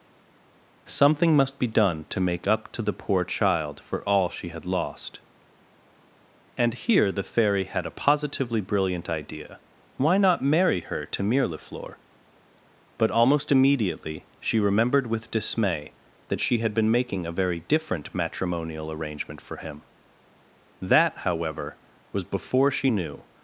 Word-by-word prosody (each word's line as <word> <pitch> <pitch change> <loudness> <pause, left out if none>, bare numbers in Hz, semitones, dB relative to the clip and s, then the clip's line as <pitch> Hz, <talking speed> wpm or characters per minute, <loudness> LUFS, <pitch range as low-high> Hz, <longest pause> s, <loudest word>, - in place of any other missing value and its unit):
Something 155 +3 +5
must 135 -1 +2
be 125 - +1
done 95 -9 +1
to - - -1
make 90 0 -1
up 110 +1 +1
to - - -5
the 105 -1 -1
poor 95 -2 -1
child - - 0
for - - -6
all 100 -3 +3
she 85 - -7
had 85 0 -10
lost. 90 +1 -3 1.4
And 120 -1 +1
here 125 - +3
the 100 0 -4
Fairy 100 -4 +1
had - - -4
a - - -8
positively 140 -6 +1
brilliant 95 -3 -2
idea 75 -1 -7 0.4
why 160 +8 +3
not 185 -6 +3
marry 150 - +3
her - - -5
to - - -3
Mirliflor? 110 - -2 1.0
But 110 - +3
almost 135 +6 +3
immediately 130 - +2
she 110 - +1
remembered 115 +6 +2
with 115 0 -4
dismay 100 -8 -1 0.3
that - - -2
she 120 - +3
had 115 -1 -1
been 110 0 +2
making 120 -7 0
a 85 0 -6
very 90 -3 0
different 150 - -2
matrimonial 80 -3 -3
arrangement 75 -1 -6
for - - -10
him. 75 -1 -10 1.0
That, - - +4
however, 85 -3 -3 0.3
was - - -3
before 135 +2 +1
she 135 0 +1
knew 90 - -1
105 Hz, 145 wpm, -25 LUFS, 85-130 Hz, 1.4 s, Something